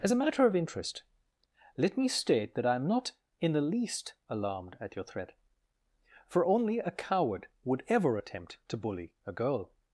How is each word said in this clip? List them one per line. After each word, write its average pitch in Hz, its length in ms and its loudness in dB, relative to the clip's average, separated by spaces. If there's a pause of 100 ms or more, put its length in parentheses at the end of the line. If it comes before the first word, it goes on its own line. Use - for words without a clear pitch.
As 202 100 2
a 247 40 4
matter 277 300 2
of 196 100 4
interest, 160 480 -4 (720)
let 165 220 2
me 262 100 2
state 117 480 2
that 120 100 0
I 123 100 4
am 131 120 -2
not 247 240 0 (300)
in 165 100 2
the 151 100 2
least 202 520 -2 (160)
alarmed 98 500 -4
at 104 160 -10
your 95 80 -6
threat, - 320 -10 (880)
for 175 200 2
only 226 340 2
a 123 120 -4
coward 135 560 0 (180)
would 131 240 0
ever 165 280 4
attempt 95 540 -8
to - 80 -4
bully 98 380 -6 (100)
a 101 60 -8
girl." 113 400 -2 (220)